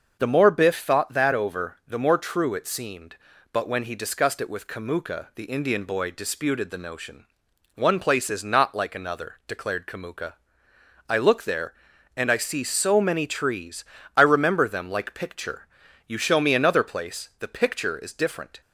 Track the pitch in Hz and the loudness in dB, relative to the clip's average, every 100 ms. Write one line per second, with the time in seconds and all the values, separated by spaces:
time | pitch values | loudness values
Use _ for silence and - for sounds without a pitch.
0 | _ _ 120 143 202 165 160 - - 139 | _ _ 2 6 6 8 2 2 0 0
1 | - 131 135 123 104 90 87 - _ 120 | 2 0 2 2 -2 -4 -8 -10 _ -2
2 | 139 170 - 175 156 95 - - 117 90 | 2 2 0 -2 -2 -2 -6 -8 -8 -12
3 | 82 - _ _ _ 113 113 123 117 107 | -16 -20 _ _ _ -4 -2 -4 -4 -6
4 | 110 - 139 - 120 101 - 117 110 165 | -6 0 0 0 -6 -8 -10 -10 -4 -4
5 | 175 82 80 - 113 135 139 107 92 95 | -4 -10 -10 -14 -6 -4 -2 -2 -2 -4
6 | 90 87 101 - 147 131 92 90 87 82 | -4 -6 -8 -4 -2 -2 -4 -8 -10 -12
7 | - 69 _ _ _ _ _ - 135 190 | -14 -16 _ _ _ _ _ 2 2 4
8 | - 131 - - 104 120 135 104 95 95 | 2 2 0 -6 0 2 2 0 -6 -6
9 | 90 87 82 - - - 107 92 87 95 | -8 -8 -10 -14 -14 -8 -4 -6 -6 -12
10 | 87 - 85 _ _ _ _ _ _ _ | -12 -10 -12 _ _ _ _ _ _ _
11 | - 113 131 123 - 82 85 _ _ _ | -2 4 4 4 -2 -4 -6 _ _ _
12 | _ - 123 120 - 151 127 - 190 208 | _ -4 2 2 0 -4 -4 -2 4 4
13 | 190 165 147 - 139 107 82 - - - | 4 0 -4 -2 -2 -2 -8 -16 -18 -20
14 | - - 147 147 151 185 120 98 90 101 | -2 4 6 6 4 2 0 -2 -4 -6
15 | - - - - - - - _ - _ | -6 -10 -10 -8 -10 -10 -16 _ -20 _
16 | _ 113 - 160 147 127 151 160 - 92 | _ -6 2 2 4 4 4 4 0 -6
17 | 87 - - _ - - 247 - 98 78 | -8 -10 -14 _ -14 0 0 0 -4 -4
18 | - - 160 - 71 - _ | -10 -4 -4 -4 -16 -18 _